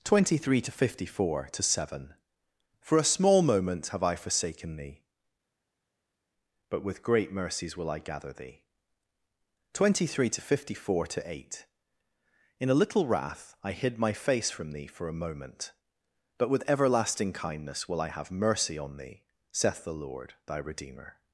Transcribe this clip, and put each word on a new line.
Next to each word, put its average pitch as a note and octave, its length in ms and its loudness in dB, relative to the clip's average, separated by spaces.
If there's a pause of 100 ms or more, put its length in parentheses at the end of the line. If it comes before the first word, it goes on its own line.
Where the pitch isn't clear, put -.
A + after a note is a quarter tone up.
Twenty G3 300 6
three C3+ 280 4
to B2 100 -8
fifty - 440 -2
four D2+ 380 -2
to - 100 -4
seven C#2+ 520 -2 (680)
For - 180 4
a D3+ 60 4
small G3 380 6
moment F#2 460 2
have F#2+ 140 -2
I F2 140 2
forsaken E2 600 -4
thee; D2 280 -12 (1700)
but D#2+ 120 -2
with F#2+ 200 -4
great A2 280 2
mercies F2 460 -6
will D#2+ 140 -4
I D#2 80 -4
gather C#2+ 340 -10
thee. C2 300 -16 (1080)
Twenty G3 320 4
three C3 260 0
to - 100 -6
fifty - 360 0
four E2+ 300 0
to - 240 -6
eight - 360 -12 (920)
In C3 120 0
a C#3 100 6
little G3+ 240 2
wrath D2+ 580 -2
I G2 100 -4
hid A#2+ 260 -2
my A2 140 4
face B2 360 0
from D#2 220 -8
thee D2 160 -10
for - 200 -8
a D#2+ 140 -6
moment; C#2+ 520 -8 (680)
but A#2 100 2
with C3+ 180 2
everlasting B2 680 4
kindness D2+ 540 -6
will E2+ 140 -2
I D#2+ 60 -2
have D2 240 -8
mercy F#2+ 480 0
on C#2+ 180 -8
thee, C2 280 -14 (260)
saith - 320 0
the E2 100 -6
LORD C2 420 -8 (120)
thy D2+ 100 -6
Redeemer. C#2 600 -10 (140)